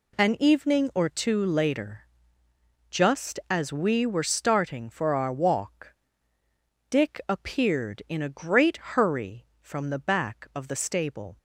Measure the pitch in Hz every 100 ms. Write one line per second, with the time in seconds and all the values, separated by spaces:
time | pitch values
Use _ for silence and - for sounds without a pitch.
0 | _ - 208 233 285 302 285 285 277 185
1 | 165 - - 214 196 156 156 127 104 107
2 | _ _ _ _ _ _ _ _ _ -
3 | 185 269 - - - 180 143 143 190 233
4 | 240 185 151 - 240 220 175 127 113 -
5 | 156 139 131 131 175 131 98 _ - _
6 | _ _ _ _ _ _ _ _ _ 262
7 | 302 - - 196 - - 240 147 110 101
8 | - 160 147 139 160 214 320 - - -
9 | 202 139 98 113 _ _ - 147 143 139
10 | 160 196 117 - - 143 135 135 - 180
11 | 151 117 101 90